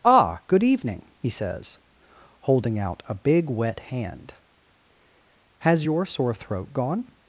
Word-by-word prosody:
"Ah, 250 Hz, +2 st, +7 dB
good 190 Hz, +4 st, +5 dB
evening!" 235 Hz, -, +1 dB
he -, -, -1 dB
says, -, -, -4 dB, 0.6 s
holding 120 Hz, -5 st, +2 dB
out 95 Hz, -3 st, -5 dB
a -, -, -4 dB
big 145 Hz, -, +3 dB
wet 115 Hz, -2 st, -2 dB
hand. 120 Hz, -9 st, -9 dB, 1.3 s
"Has 165 Hz, -1 st, +4 dB
your 160 Hz, +4 st, +1 dB
sore 130 Hz, -9 st, -1 dB
throat 100 Hz, -2 st, -8 dB
gone?" 175 Hz, -, -3 dB
130 Hz, 130 wpm, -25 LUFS, 110-170 Hz, 1.3 s, Ah